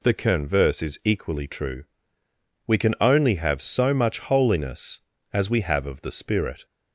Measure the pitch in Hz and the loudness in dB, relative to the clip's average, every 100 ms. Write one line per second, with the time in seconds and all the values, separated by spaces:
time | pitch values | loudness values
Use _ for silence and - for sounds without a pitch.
0 | 123 - 117 87 71 98 82 - 78 - | 0 0 0 0 2 4 4 2 -6 -2
1 | 107 107 - 76 71 - 69 65 - _ | -2 -2 -2 -6 -6 -6 -6 -6 -14 _
2 | _ _ _ _ _ _ - 107 113 - | _ _ _ _ _ _ -2 2 2 2
3 | 117 147 139 87 78 67 - - 127 139 | 2 4 2 2 0 -2 -2 0 0 2
4 | 117 - - 135 127 90 69 62 - - | 0 -2 0 2 4 2 -2 -8 -10 -12
5 | _ _ _ 101 98 117 87 73 69 67 | _ _ _ -4 0 -2 0 -2 -2 -8
6 | 67 - - 104 69 67 - _ _ | -8 -8 -2 -2 -2 -8 -20 _ _